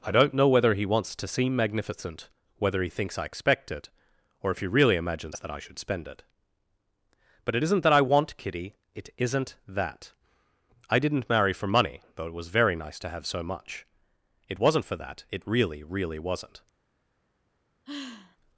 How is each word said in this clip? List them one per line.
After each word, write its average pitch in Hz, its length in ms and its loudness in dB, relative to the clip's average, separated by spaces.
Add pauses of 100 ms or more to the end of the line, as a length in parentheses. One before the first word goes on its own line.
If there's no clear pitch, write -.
I 104 80 -6
don't 127 220 6
know 139 140 6
whether 120 260 6
he 101 120 0
wants 101 300 0
to - 120 -8
seem 127 280 0
magnificent, 104 720 -4 (280)
whether 98 240 0
he 87 80 0
thinks - 280 -6
I 82 80 -4
expect - 460 0
it, - 180 -10 (520)
or 95 100 -2
if - 80 -4
he 98 80 -4
really 113 280 4
imagines 82 440 -4
that 82 120 -10
I 73 80 -10
should - 200 -16
spend 87 280 -6
it. 67 160 -16 (1200)
But 113 100 -2
it 123 80 0
isn't 175 220 2
that 156 80 6
I 143 100 8
want, 143 360 2
Kitty 90 380 -8 (180)
it - 240 -14
isn't 127 380 -2 (120)
that! 95 440 -6 (760)
I 120 80 4
didn't 143 320 0
marry 101 240 4
for - 140 -4
money, 101 340 2 (140)
though 82 100 -8
it 82 80 -10
was 85 140 -10
very 101 280 4
nice 78 240 -10
to 85 100 -10
have 82 160 -10
so 87 180 -6
much - 420 -10 (640)
it 95 80 -8
wasn't 139 260 2
for 98 120 -6
that, - 340 -14
it 95 160 -8
really, 95 380 0
really 82 340 -4
wasn't! 87 440 -6 (2000)